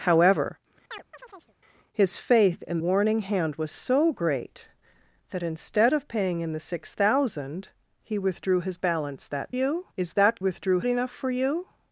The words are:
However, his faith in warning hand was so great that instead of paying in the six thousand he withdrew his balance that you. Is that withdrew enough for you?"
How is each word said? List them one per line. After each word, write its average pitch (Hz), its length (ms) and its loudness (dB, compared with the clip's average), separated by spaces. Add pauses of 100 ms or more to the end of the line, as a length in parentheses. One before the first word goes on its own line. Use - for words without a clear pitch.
However, 170 560 2 (1300)
his - 260 2
faith 214 500 4
in 170 120 -2
warning 202 400 2
hand 185 360 -2
was 156 140 -4
so 285 440 0
great - 560 -4 (580)
that 175 140 -6
instead 208 500 2
of 294 160 -2
paying 185 320 -2
in 165 120 -4
the 156 80 -4
six - 340 -8
thousand 196 760 -2 (340)
he 208 160 -4
withdrew 185 440 0
his 175 160 -6
balance 156 480 -2
that - 280 -6
you. 277 340 -2 (140)
Is 180 160 -4
that 208 260 4
withdrew 185 480 0
enough 247 240 0
for - 220 -6
you?" 269 340 -2 (260)